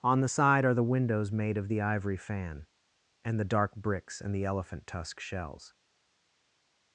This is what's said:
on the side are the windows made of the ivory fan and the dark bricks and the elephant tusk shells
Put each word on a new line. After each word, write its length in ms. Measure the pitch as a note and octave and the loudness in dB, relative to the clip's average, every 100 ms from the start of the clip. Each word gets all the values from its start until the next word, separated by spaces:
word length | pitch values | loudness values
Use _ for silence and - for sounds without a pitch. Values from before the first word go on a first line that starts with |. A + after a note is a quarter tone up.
on 180 | B2 C3 | 4 4
the 80 | C3 | 2
side 380 | - C#3 C#3 | 4 4 6
are 100 | C3 | 4
the 80 | B2 | 4
windows 480 | A#2+ B2+ B2 G#2+ G#2 | 2 2 2 0 0
made 260 | A2 G#2+ G#2 | 0 0 -2
of 100 | G2 | -2
the 140 | G#2+ | 0
ivory 360 | G#2 G#2+ G2+ F#2+ | 0 0 -2 -4
fan 500 | - G2+ F2 D2 D2+ _ _ _ _ _ | -4 -6 -6 -10 -14 _ _ _ _ _
and 160 | A2+ A2+ | -4 -2
the 60 | |
dark 300 | G2 A2 G2+ | 0 2 0
bricks 460 | A2 G#2 F#2+ - - | -2 -2 -4 -6 -8
and 120 | G2+ | -4
the 120 | G2 | -2
elephant 420 | G2 G2 F2+ D#2+ - | 0 -2 -4 -10 -10
tusk 320 | F2 D#2+ - | -10 -10 -12
shells 540 | - F#2+ D#2+ - - _ _ _ _ _ _ _ _ _ _ _ _ | -8 -8 -8 -12 -20 _ _ _ _ _ _ _ _ _ _ _ _